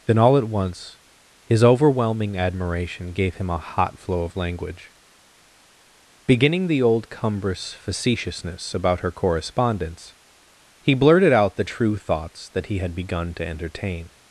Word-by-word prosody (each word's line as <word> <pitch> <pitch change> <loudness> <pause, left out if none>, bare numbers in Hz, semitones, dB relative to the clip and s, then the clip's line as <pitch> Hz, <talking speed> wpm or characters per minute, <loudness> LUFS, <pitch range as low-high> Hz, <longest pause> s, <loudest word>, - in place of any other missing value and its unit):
Then 115 -1 +3
all 120 +5 +7
at 135 - +1
once 95 -5 -5 0.4
his 115 0 +3
overwhelming 120 -6 +4
admiration 90 -1 -4
gave 95 0 -2
him 95 -3 -6
a 85 - -2
hot 80 - -3
flow 90 -2 -3
of 85 +3 -8
language. 90 -1 -7 1.3
Beginning 145 +9 +4
the 150 -5 +2
old 115 -2 +2
cumbrous 100 -4 -4
facetiousness 115 - -4
about 90 -1 0
her 90 - -2
correspondence, 90 -1 -2 0.6
he 145 - +3
blurted 155 +8 +7
out 100 -3 +4
the - - -1
true 110 -3 -1
thoughts - - -5
that - - -6
he 105 - -4
had 90 -3 -5
begun 90 -2 -5
to 85 - -6
entertain. 85 +1 -8
95 Hz, 145 wpm, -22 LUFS, 90-115 Hz, 1.3 s, all